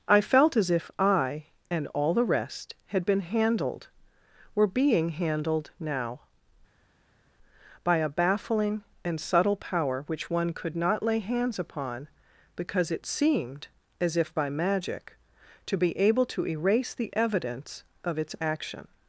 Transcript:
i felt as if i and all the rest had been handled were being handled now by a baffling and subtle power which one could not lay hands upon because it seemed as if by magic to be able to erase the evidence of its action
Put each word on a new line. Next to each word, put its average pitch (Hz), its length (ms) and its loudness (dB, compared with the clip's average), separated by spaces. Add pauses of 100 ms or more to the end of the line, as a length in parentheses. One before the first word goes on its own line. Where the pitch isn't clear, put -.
i 208 140 8
felt 269 360 4
as 180 140 2
if 170 260 0
i 151 500 0 (220)
and 160 180 -2
all 151 260 0
the 233 100 2
rest 139 520 -2 (120)
had - 180 -2
been 196 160 2
handled 208 680 -2 (640)
were 208 120 4
being 196 420 2
handled 156 720 -2
now 127 420 -4 (1600)
by 175 140 4
a 156 120 0
baffling 208 760 0 (220)
and 165 140 -2
subtle 196 380 2
power 143 500 -2
which 160 220 -6
one 170 240 0
could 165 240 -6
not 175 280 0
lay 226 160 0
hands 240 400 -2
upon 135 500 -6 (460)
because 180 360 -2
it - 140 -4
seemed 147 640 -2 (320)
as 170 180 0
if 165 180 0
by 143 160 0
magic 165 680 -2 (500)
to 185 120 -2
be 170 200 0
able 220 280 4
to - 200 -4
erase 185 480 0
the 233 220 -4
evidence 170 680 -4 (200)
of 160 140 -2
its 156 240 -6
action - 480 -6 (180)